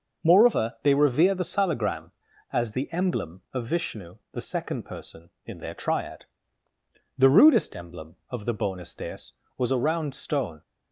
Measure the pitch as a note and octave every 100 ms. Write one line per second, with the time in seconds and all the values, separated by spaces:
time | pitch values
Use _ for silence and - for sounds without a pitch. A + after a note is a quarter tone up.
0 | _ _ D#3 F#3+ A#3 C3 A2+ - D3 C#3
1 | D3 B2 F#3 F#3 F3 - F#3+ B2+ G#2 D#2+
2 | D#2+ _ _ _ _ B2+ A#2 C3 - E3+
3 | F#3 B2+ E2 F#2 _ B2+ A#2 E3 - G#2+
4 | F2 F#2 _ B2 - F3 - C3+ - F2
5 | - E2 E2+ _ - F2+ D#2+ - - D#3
6 | D#2 D#2+ - _ _ _ _ _ _ _
7 | _ - C3 D3 D#4 C4 - F#2 F2 F2
8 | D#2 - _ A#2+ G#2 G#2+ G#2 F#2 E2+ -
9 | E2+ F#2+ - _ _ - B2 C3 C#3+ E3
10 | D3+ - - C#3+ G2+ D#2 _ _ _